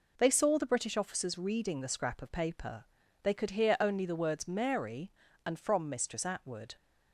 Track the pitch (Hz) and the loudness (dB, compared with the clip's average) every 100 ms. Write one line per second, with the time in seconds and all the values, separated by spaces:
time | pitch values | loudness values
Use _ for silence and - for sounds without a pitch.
0 | _ _ 254 - 294 302 285 240 226 220 | _ _ 4 6 6 4 4 0 2 -2
1 | 196 - 180 175 185 226 214 147 131 - | -2 -4 -4 -2 -2 -2 -2 -4 -4 -4
2 | 127 - 135 - 165 - - 113 - _ | -4 -4 -8 -2 -2 -4 -8 -10 -16 _
3 | _ _ 202 202 202 190 220 202 208 196 | _ _ -2 0 -2 2 4 4 2 0
4 | 185 165 160 151 - 185 254 254 110 120 | -2 0 0 -2 -4 -2 0 0 -4 -8
5 | 185 _ _ _ - 165 - 196 156 123 | -10 _ _ _ -8 -4 2 2 2 -6
6 | - 113 180 185 135 113 113 - _ _ | -6 -4 -4 -6 -8 -12 -12 -16 _ _
7 | _ | _